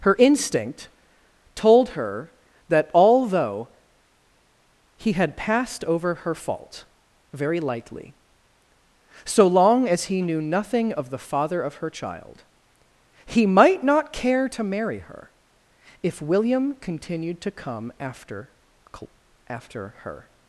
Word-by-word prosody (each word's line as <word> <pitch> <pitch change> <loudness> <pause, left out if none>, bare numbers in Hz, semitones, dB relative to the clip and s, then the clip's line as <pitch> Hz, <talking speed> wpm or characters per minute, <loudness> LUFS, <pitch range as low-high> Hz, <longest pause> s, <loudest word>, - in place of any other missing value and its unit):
Her 195 -1 +4
instinct 265 +3 +2 0.7
told 235 +3 +6
her 245 - -8 0.4
that 155 -2 +2
although 190 - +4 1.3
he 220 -2 -2
had 170 -6 -1
passed 240 +2 -2
over 170 +1 -1
her 165 -1 -6
fault - - -10 0.5
very 150 +4 -3
lightly, 125 -7 -9 1.1
so 210 -3 +5
long 205 +8 +5
as 175 0 0
he 190 -1 -3
knew 165 -3 -3
nothing 210 +8 -2
of 140 -4 -8
the 130 - -8
father 155 +6 -3
of 145 0 -7
her 160 +2 -8
child, 160 - -13 0.8
he 230 -2 +2
might 215 - +6
not 300 +2 +2
care 255 0 0
to 235 -3 -7
marry 205 +3 -4
her - - -21 0.7
if 175 -4 -5
William 240 - 0
continued 170 - -9
to 205 - -6
come 120 -5 -11
after 130 -3 -13 1.0
after - - -13
her. - - -15
190 Hz, 120 wpm, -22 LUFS, 160-235 Hz, 1.3 s, told